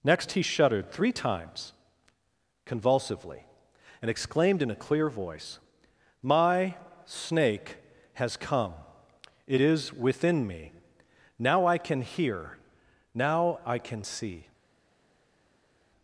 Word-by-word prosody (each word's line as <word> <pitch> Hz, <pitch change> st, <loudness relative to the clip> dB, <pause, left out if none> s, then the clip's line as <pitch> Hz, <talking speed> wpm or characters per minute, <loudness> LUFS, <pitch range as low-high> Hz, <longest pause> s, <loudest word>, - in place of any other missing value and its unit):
Next 165 Hz, +5 st, +4 dB
he 190 Hz, -, +2 dB
shuddered 135 Hz, -, +3 dB
three 210 Hz, +8 st, +2 dB
times 85 Hz, -, -5 dB, 0.9 s
convulsively 130 Hz, +3 st, -1 dB, 0.6 s
and 115 Hz, -, -3 dB
exclaimed 160 Hz, -, +2 dB
in 130 Hz, -5 st, 0 dB
a -, -, -6 dB
clear 150 Hz, +6 st, 0 dB
voice: 85 Hz, -, -10 dB, 0.6 s
"My 175 Hz, +6 st, +4 dB, 0.3 s
Snake 160 Hz, -, -1 dB, 0.4 s
has -, -, -3 dB
come. -, -, -1 dB, 0.7 s
It 130 Hz, -1 st, +3 dB
is 150 Hz, 0 st, +3 dB
within 130 Hz, +3 st, +1 dB
me. 85 Hz, -6 st, -11 dB, 0.7 s
Now 175 Hz, +10 st, +4 dB
I 175 Hz, 0 st, +5 dB
can 160 Hz, -6 st, -3 dB
hear, 120 Hz, -, -4 dB, 0.6 s
now 160 Hz, +7 st, +2 dB
I 120 Hz, 0 st, -1 dB
can 115 Hz, -3 st, -10 dB
see." 100 Hz, -5 st, -8 dB
135 Hz, 105 wpm, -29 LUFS, 115-170 Hz, 0.9 s, I